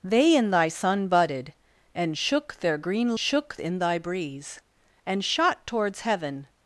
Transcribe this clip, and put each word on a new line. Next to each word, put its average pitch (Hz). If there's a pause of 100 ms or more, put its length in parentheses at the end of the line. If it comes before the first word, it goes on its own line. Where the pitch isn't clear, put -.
They 254
in 226
thy 170
sun 190
Budded, 151 (400)
and 165
shook -
their 160
green 220
shook -
in 175
thy 175
breeze, 165 (460)
And 190
shot -
towards 208
heaven. 147 (180)